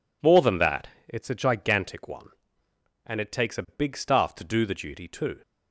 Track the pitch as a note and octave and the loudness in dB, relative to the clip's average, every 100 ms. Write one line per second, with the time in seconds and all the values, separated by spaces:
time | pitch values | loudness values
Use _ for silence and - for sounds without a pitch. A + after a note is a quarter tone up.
0 | _ _ D3 F3+ C3 F2+ E2 C2+ - _ | _ _ 6 8 6 2 0 0 -10 _
1 | - A2+ - B2+ C3+ A2 - G#2 F#2 - | -12 -10 -8 -2 0 0 0 0 0 -10
2 | - C2+ G#1 _ _ _ _ _ _ _ | -14 -14 -16 _ _ _ _ _ _ _
3 | - A2 G#2+ - A#2 - F#2+ - D3 - | -8 -6 -6 -4 -4 -4 -10 -6 -6 -6
4 | - C3 E2 - E2+ A2 G#2+ F#2+ D2+ C#2 | 0 2 2 -6 -2 -2 0 -4 -8 -14
5 | F2 - C#3 C#2+ _ _ _ | -16 -8 -8 -8 _ _ _